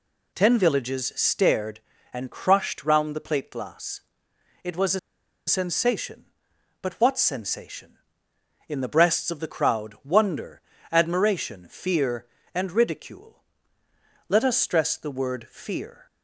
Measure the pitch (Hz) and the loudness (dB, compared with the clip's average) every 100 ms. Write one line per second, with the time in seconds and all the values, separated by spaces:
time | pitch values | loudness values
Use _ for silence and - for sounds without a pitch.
0 | _ _ _ - 208 240 180 139 127 131 | _ _ _ 2 4 6 4 2 -2 -4
1 | 123 - - - 185 120 107 107 _ _ | -6 -2 -4 2 2 2 -2 -10 _ _
2 | _ 123 127 - - 196 - - 151 151 | _ -8 -8 -4 4 4 2 -6 2 2
3 | 151 151 - 147 135 120 98 85 - - | 2 -6 -2 -4 -4 -8 -10 -10 -14 -14
4 | _ _ _ _ _ _ 180 165 190 185 | _ _ _ _ _ _ -8 -2 -2 -2
5 | _ _ _ _ - - 180 - 240 226 | _ _ _ _ -4 -2 -2 0 0 -2
6 | - - _ _ _ _ _ _ 185 - | -8 -14 _ _ _ _ _ _ -8 2
7 | 247 262 - 131 101 - 87 - 92 _ | 2 4 -2 -2 -6 -8 -10 -16 -16 _
8 | _ _ _ _ _ _ _ 143 127 147 | _ _ _ _ _ _ _ -6 0 4
9 | 170 - - 151 151 - 139 113 107 - | 4 2 -6 -6 -8 0 0 0 -6 -16
10 | 135 185 208 143 87 76 _ _ - 165 | 2 4 4 -2 -8 -14 _ _ 0 2
11 | 165 180 208 180 - 95 90 - 185 170 | 2 2 2 0 -6 -10 -16 -6 -2 0
12 | 131 120 _ _ _ 175 190 180 233 160 | 0 -2 _ _ _ -6 -2 2 0 0
13 | - 92 71 _ _ _ _ _ _ _ | -10 -18 -18 _ _ _ _ _ _ _
14 | _ _ _ 202 262 220 - 170 143 - | _ _ _ 2 2 0 2 2 0 -4
15 | 151 131 131 127 - - - 170 95 - | -6 -4 -2 -4 -10 -14 -6 -6 -6 -14
16 | - _ | -20 _